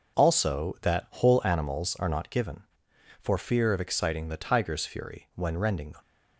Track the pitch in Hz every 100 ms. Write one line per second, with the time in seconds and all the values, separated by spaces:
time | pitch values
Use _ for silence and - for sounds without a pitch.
0 | _ - 151 - 80 69 85 - 92 87
1 | - - 123 127 95 82 73 69 87 -
2 | 90 78 - 123 107 73 - _ _ _
3 | - - - 95 - 120 113 92 90 -
4 | 85 80 80 78 - 123 87 78 - -
5 | - - _ - 87 82 107 87 73 -
6 | _ _ _